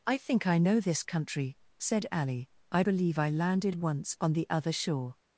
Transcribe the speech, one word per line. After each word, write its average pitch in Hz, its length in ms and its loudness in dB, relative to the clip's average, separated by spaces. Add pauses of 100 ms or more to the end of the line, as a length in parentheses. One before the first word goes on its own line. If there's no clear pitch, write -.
"I 269 100 2
think 240 300 0
I 175 100 4
know 185 220 4
this 180 240 -2
country," 143 540 -4 (200)
said 220 340 -2
Ali. 135 380 -4 (220)
"I 175 100 4
believe 180 400 2
I 151 100 0
landed 180 520 0
once 156 400 -2
on 160 100 2
the 160 180 0
other 165 220 0
shore. 131 460 -4 (200)